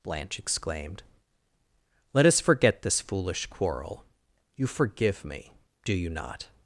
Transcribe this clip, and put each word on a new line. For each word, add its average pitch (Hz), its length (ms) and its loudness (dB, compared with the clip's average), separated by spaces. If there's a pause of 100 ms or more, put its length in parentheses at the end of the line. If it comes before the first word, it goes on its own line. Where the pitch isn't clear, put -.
Blanche 78 360 -8
exclaimed; 78 640 -6 (1080)
"let 139 120 6
us 165 140 8
forget 135 420 4
this - 200 -2
foolish 92 460 -4
quarrel. - 580 -4 (500)
You 131 120 -2
forgive 110 580 -2
me, 71 260 -12 (340)
do 107 80 0
you 87 160 -2
not?" 78 380 -10 (180)